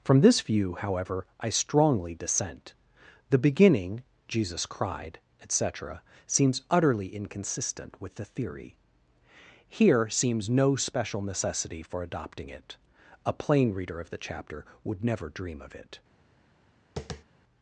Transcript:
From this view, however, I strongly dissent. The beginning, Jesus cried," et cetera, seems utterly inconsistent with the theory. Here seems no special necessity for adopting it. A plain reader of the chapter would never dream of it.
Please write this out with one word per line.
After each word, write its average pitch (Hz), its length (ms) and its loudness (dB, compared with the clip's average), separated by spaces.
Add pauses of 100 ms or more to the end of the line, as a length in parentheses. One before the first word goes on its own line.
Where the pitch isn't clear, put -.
From 135 180 6
this 240 200 8
view, 101 340 0
however, 92 520 -4 (120)
I 117 100 -4
strongly 110 640 2
dissent. - 580 -6 (560)
The 139 80 4
beginning, 131 640 4 (240)
Jesus 90 380 -2
cried," - 540 -8 (220)
et - 100 -12
cetera, - 500 -6 (240)
seems 135 440 2
utterly 120 440 2
inconsistent 101 840 -8
with 95 140 -12
the 107 100 -10
theory. 73 520 -10 (920)
Here 131 400 4
seems 113 400 0
no 135 280 4
special 117 460 -4
necessity 92 600 -6
for 90 200 -8
adopting 82 480 -10
it. - 280 -18 (500)
A 120 60 -2
plain 135 400 2
reader 90 280 -8
of 85 100 -14
the 82 80 -10
chapter 76 460 -12 (200)
would 101 200 -6
never 107 260 -4
dream 82 300 -10
of 65 140 -18
it. - 240 -20 (1600)